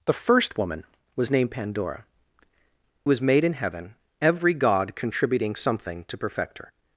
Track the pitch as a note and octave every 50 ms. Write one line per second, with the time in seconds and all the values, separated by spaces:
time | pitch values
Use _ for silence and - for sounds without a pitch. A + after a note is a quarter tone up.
0 | _ - D#3+ - - - A#3+ B3 - - - - G2+ F2 D#2 D#2 - _ _ _
1 | _ _ _ - B2 A2 C#3 C3 B2+ A#2 - A#2+ G#2+ G#2 G2+ G#2 F#2+ E2+ C#2 -
2 | - _ _ _ _ _ _ _ _ _ _ _ _ _ _ _ _ _ _ _
3 | _ C#3+ C#3 A2+ B2+ C3+ C3 D3 D#3+ E3+ D#3+ B2+ G#2+ F#2 E2+ E2+ F2 F#2 A2 _
4 | _ _ _ _ D3+ D#3+ E3+ F3 E3+ F3 F3 C#3+ C3 A#2 G2+ F#2+ G2 G2 - -
5 | - A#2 - - - B2 B2 A#2 A2 G#2+ G#2+ - - C3 A2+ G#2 - F2+ E2+ F2
6 | E2+ - - G#2 - G#2 - - F2 - _ - - - _ _ _ _ _